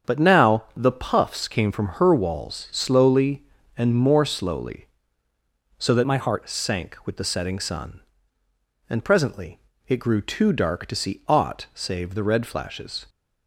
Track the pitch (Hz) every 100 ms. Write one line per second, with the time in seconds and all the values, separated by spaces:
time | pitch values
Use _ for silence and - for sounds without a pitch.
0 | - 127 165 185 117 110 - - 123 -
1 | - 226 - - - - 107 - 101 -
2 | 180 151 87 78 - - - - - 131
3 | 131 131 135 139 _ _ _ - 120 120
4 | 131 151 147 - 92 73 60 - - _
5 | _ _ _ _ _ _ _ _ - 120
6 | 131 135 - 104 - - - 98 78 -
7 | - 95 95 - 90 95 - 82 87 -
8 | _ _ _ _ _ _ _ _ _ 117
9 | - 196 127 - 80 - _ _ _ 123
10 | 120 107 - - 214 135 87 90 - -
11 | 98 98 - 147 69 - - - - 90
12 | 87 95 104 117 117 76 67 - - -
13 | - _ _ _